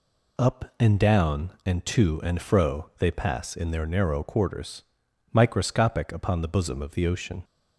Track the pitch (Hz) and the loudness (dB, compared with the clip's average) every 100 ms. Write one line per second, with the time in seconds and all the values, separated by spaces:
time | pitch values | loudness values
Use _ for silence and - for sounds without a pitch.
0 | _ _ _ - 123 - - _ 113 101 | _ _ _ 0 0 0 -18 _ 4 6
1 | 104 107 80 71 87 - 98 87 - - | 6 6 4 0 -6 -6 -2 -2 0 2
2 | 92 78 87 85 - 101 78 71 - _ | 2 2 -4 -4 2 2 2 -2 -10 _
3 | 87 - 90 62 - - 85 80 78 90 | -2 0 -4 -4 -8 -8 -4 -4 -2 -2
4 | 90 73 - 113 90 - - - _ _ | 0 -2 -2 -2 -2 -4 -12 -16 _ _
5 | _ _ _ 113 120 98 - - 113 - | _ _ _ 2 2 2 -2 0 0 0
6 | 76 82 - 87 80 98 78 65 71 - | -6 -6 -4 -2 0 -2 -2 -6 -6 -2
7 | 87 90 - 92 - _ _ | -2 -2 -6 -12 -14 _ _